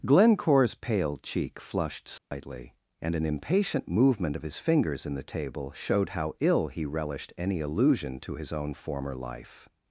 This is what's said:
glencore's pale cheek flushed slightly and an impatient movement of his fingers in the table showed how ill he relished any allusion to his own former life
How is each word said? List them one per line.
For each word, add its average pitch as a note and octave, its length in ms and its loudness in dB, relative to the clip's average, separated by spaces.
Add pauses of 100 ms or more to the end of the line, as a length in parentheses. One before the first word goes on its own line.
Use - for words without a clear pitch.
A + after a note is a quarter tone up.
glencore's D3 680 6
pale E2+ 440 0
cheek - 420 -4
flushed - 480 -4
slightly C2+ 680 -10 (280)
and E2+ 120 0
an D#2+ 100 0
impatient D3 640 0
movement F#2 480 4
of D2 60 -4
his D#2 160 -8
fingers G2+ 480 2
in D2 80 -2
the C#2 180 -6
table C#2 420 -4
showed - 360 0
how D#2+ 300 -2
ill C3+ 300 2
he D2+ 180 -4
relished D2 500 -4
any F#2 240 0
allusion D#2 600 0
to - 120 -8
his C#2+ 180 -6
own D2 220 -4
former C#2 420 -6
life A#1+ 540 -10 (220)